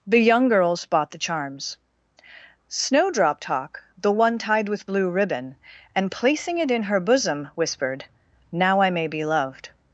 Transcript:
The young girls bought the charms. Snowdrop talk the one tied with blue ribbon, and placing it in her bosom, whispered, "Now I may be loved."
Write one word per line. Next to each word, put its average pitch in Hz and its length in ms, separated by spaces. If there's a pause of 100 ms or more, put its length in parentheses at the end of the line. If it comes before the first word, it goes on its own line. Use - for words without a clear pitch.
The 214 120
young 233 300
girls 175 380
bought 151 260
the 170 60
charms. 139 580 (920)
Snowdrop 247 680
talk 139 440 (180)
the 208 120
one 226 260
tied 214 320
with 208 160
blue 196 240
ribbon, 151 460 (380)
and 190 160
placing 302 480
it 311 120
in 233 140
her 196 160
bosom, 175 540
whispered, 139 520 (440)
"Now 185 300
I 190 100
may 170 180
be 156 180
loved." 143 460 (220)